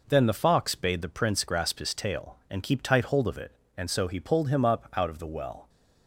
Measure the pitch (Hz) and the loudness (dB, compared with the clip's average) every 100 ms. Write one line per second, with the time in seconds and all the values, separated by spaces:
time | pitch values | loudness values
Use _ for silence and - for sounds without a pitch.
0 | - 143 117 101 160 160 - - 92 90 | 4 4 4 4 4 4 2 -2 -2 -2
1 | 85 - 113 98 - 87 87 - 82 - | -4 -2 0 0 -2 -2 -2 -4 -6 -4
2 | 107 78 - - _ 98 - 139 - 131 | -4 -4 -8 -20 _ -8 -2 -2 2 2
3 | 110 139 107 - - _ _ - 90 - | 4 0 0 -4 -14 _ _ -10 -4 -2
4 | 92 92 - 160 143 139 117 113 - - | -2 -4 0 0 2 2 2 2 -2 -2
5 | 85 78 80 78 65 - - _ _ _ | -2 -4 -8 -8 -8 -10 -18 _ _ _